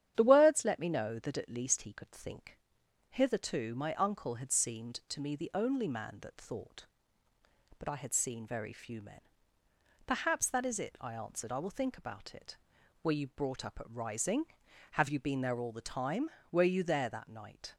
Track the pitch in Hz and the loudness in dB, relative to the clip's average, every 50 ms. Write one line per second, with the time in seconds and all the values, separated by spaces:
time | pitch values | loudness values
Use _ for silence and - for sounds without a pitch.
0 | _ _ _ - 226 240 269 285 302 311 302 - - 220 190 - 160 175 160 127 | _ _ _ 4 10 10 12 12 12 10 8 6 2 2 0 2 0 0 2 2
1 | 107 107 113 113 - 147 135 143 - - 117 120 123 127 - - - 110 104 - | 0 0 -4 -2 -4 -2 -2 -2 -4 -4 -6 -6 0 0 -2 -2 -2 -12 -12 -12
2 | - _ - - - - - - _ - - _ _ _ _ _ _ _ _ _ | -16 _ -16 -12 -10 -10 -10 -10 _ -20 -20 _ _ _ _ _ _ _ _ _
3 | _ _ - - 262 254 - 190 - - - 151 113 113 117 127 147 160 156 - | _ _ 4 4 4 4 4 -2 -2 -2 -2 -2 -2 -2 -2 -2 -2 -2 2 2
4 | 185 202 202 - - 135 117 113 135 143 - - - - 117 113 113 120 120 - | 2 2 2 -4 -4 -6 -4 -4 -4 0 0 0 2 0 -4 -6 -8 -8 -10 -10
5 | _ _ - 147 139 147 147 143 165 - - 185 220 254 277 262 226 160 120 110 | _ _ -6 -4 -4 -4 -4 -4 -6 -4 -2 0 0 0 0 0 0 -2 -2 -4
6 | 107 113 107 90 - - _ - - - 131 101 - - - - - _ _ _ | -6 -8 -10 -12 -14 -14 _ -16 -10 -8 -8 -8 -8 -12 -16 -20 -20 _ _ _
7 | _ _ _ _ _ _ _ _ _ _ _ _ _ _ - - - 147 147 139 | _ _ _ _ _ _ _ _ _ _ _ _ _ _ -16 -8 -6 -6 -6 -6
8 | 143 127 - - - 135 120 113 113 107 120 113 107 101 - - - - 117 110 | -6 -2 -2 0 0 -2 -4 -8 -6 -6 -4 -4 -4 -6 -10 -14 -10 -10 -10 -10
9 | 104 101 98 - _ _ _ _ _ _ _ _ _ _ _ _ _ _ _ _ | -10 -12 -16 -18 _ _ _ _ _ _ _ _ _ _ _ _ _ _ _ _
10 | - - 262 - - 330 330 - - - - 254 254 254 226 202 - - - - | -4 -4 -4 0 2 0 2 2 0 0 0 0 0 0 -2 -2 -4 -6 -6 -10
11 | - 123 113 113 107 107 - - - 110 123 135 165 202 - - 269 262 - - | -8 -8 -6 -6 -8 -8 -8 -10 -6 -4 -4 -4 -4 -4 -2 -2 -2 -2 -2 -6
12 | - 120 104 - - - - - - - - - _ _ _ _ - _ _ _ | -10 -10 -10 -10 -14 -16 -16 -14 -16 -16 -18 -18 _ _ _ _ -20 _ _ _
13 | - 165 151 147 143 131 _ - 147 131 131 - - 104 - - - - 113 123 | 0 0 0 0 -2 -6 _ -4 -2 -2 -2 -4 -8 -10 -8 -10 -12 -10 -6 -6
14 | 117 113 107 113 - 180 208 285 320 _ - _ _ _ - - - - - - | -4 -4 -2 -2 0 2 2 0 0 _ -10 _ _ _ -20 -20 -20 -6 2 2
15 | 151 131 147 135 - 147 139 131 127 127 123 120 120 120 110 113 - - - 135 | 2 2 2 -2 -2 0 0 0 0 0 0 -2 -4 -6 -6 -8 -10 -6 -4 -2
16 | 127 135 160 240 294 330 - - - _ - 170 180 180 185 185 180 175 160 143 | -2 -2 0 -2 -4 -4 -6 -14 -16 _ 4 6 6 6 4 2 2 2 2 0
17 | 131 113 113 110 - - 110 110 104 104 117 - - - - | 0 -2 -4 -8 -10 -12 -14 -14 -14 -16 -16 -16 -16 -16 -14